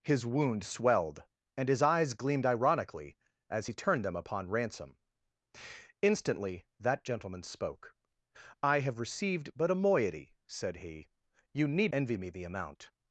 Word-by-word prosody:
His 140 -6 +2
wound 120 -4 +1
swelled - - +2 0.3
and 135 0 -1
his 135 +1 +4
eyes 155 -3 +5
gleamed 130 +2 +1
ironically 95 - +1 0.3
as - - -2
he - - -6
turned - - +1
them 95 -3 -3
upon 90 +2 -6
Ransom. 105 - -3 1.0
Instantly 100 - +1 0.2
that 125 +3 +1
gentleman 100 -7 -6
spoke. - - -8 0.7
"I 145 0 +6
have 135 -4 -2
received 175 - -2
but 165 +3 +3
a - - +4
moiety," 195 +1 +2
said 90 - -5
he. 80 -4 -14 0.4
"You 150 +1 +2
need 185 +6 +2
envy 135 -5 0
me 95 -1 -8
the 90 0 -10
amount." 85 -5 -9
120 Hz, 145 wpm, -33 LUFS, 95-145 Hz, 1.0 s, I